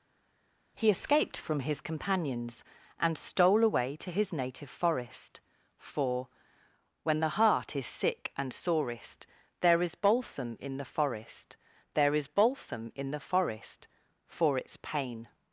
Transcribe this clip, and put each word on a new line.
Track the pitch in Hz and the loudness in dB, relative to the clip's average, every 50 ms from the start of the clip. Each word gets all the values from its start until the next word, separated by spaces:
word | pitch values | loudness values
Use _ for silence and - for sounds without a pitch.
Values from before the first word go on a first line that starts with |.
| _ _ _ _ _ _ _ _ _ _ _ _ _ _ _ | _ _ _ _ _ _ _ _ _ _ _ _ _ _ _
He | - 226 220 | 2 2 4
escaped | 185 - - - 285 311 - - - | 4 4 2 4 2 2 2 0 -6
from | - - - 156 147 | -10 -4 -2 -2 -2
his | 120 147 151 - | 0 -2 -2 -2
companions, | - - 165 151 - 196 196 185 165 143 123 120 120 117 - - - - - - - - _ _ | -2 -6 -6 -4 -2 -2 0 0 0 -2 -2 -2 -4 -4 -6 -8 -10 -12 -20 -20 -20 -20 _ _
and | - 165 160 | -2 -2 0
stole | - - - - - 180 185 202 220 226 | -2 -6 -4 2 4 6 6 6 6 4
away | 220 175 135 120 131 147 | 4 2 0 0 -2 -4
to | - - 185 | -8 -8 -4
his | 156 190 214 - 180 | -2 0 0 0 0
native | 143 127 131 - - 147 - | -2 -4 -4 -6 -10 -12 -12
forest, | - - - 170 160 131 120 117 - - - - _ - _ _ _ _ _ _ _ | -4 0 0 2 2 0 -4 -6 -10 -12 -12 -12 _ -18 _ _ _ _ _ _ _
for" | _ - - - 151 139 127 123 123 131 _ _ _ _ _ _ _ _ _ _ _ _ _ _ _ _ | _ -20 -8 -4 -2 -2 0 -2 -4 -6 _ _ _ _ _ _ _ _ _ _ _ _ _ _ _ _
When | 156 151 156 | 0 2 2
the | 160 156 143 | 2 0 2
heart | 185 226 214 165 127 117 - - | 4 4 4 4 2 0 -4 -6
is | 139 123 | -4 -4
sick | - - - - 165 - _ _ - _ | -4 -4 0 0 0 0 _ _ -10 _
and | - 139 131 | -4 -4 -4
sorest, | - - - 175 170 160 143 120 120 113 - - - _ - _ _ _ _ _ _ _ | -4 -2 0 0 2 2 0 -2 -4 -8 -10 -14 -14 _ -18 _ _ _ _ _ _ _
There | - 175 170 170 175 | 4 4 4 4 2
is | 170 - | -2 -2
balsam | _ - 202 226 254 240 - - - 127 120 113 - | _ 4 4 4 4 0 -4 -6 -6 -6 -6 -6 -6
in | - 139 135 | -6 -6 -6
the | 131 135 | -6 -8
forest | - - - 151 139 120 107 113 - - - - _ - _ _ _ _ _ _ _ _ | -4 -2 0 0 0 0 -4 -8 -12 -14 -14 -14 _ -18 _ _ _ _ _ _ _ _
There | 151 147 143 147 | 2 4 4 4
is | 151 139 | 2 0
balsam | - _ - 214 247 269 - - - 135 113 113 117 _ | 2 _ 4 4 4 4 -2 -8 -8 -8 -8 -8 -8 _
in | - 139 135 | -6 -6 -4
the | 143 143 | -6 -6
forest | - - - 185 185 127 110 107 - - - - - _ _ _ _ _ _ _ _ | -4 0 0 2 2 0 -2 -6 -10 -14 -14 -14 -16 _ _ _ _ _ _ _ _
For | _ - - 170 151 135 | _ -2 2 2 2 2
its | 127 - - - | 0 -4 -6 -10
pain." | - - - - 147 135 127 120 113 113 - _ _ _ _ | -10 -8 -4 -4 -2 -2 -4 -6 -8 -12 -14 _ _ _ _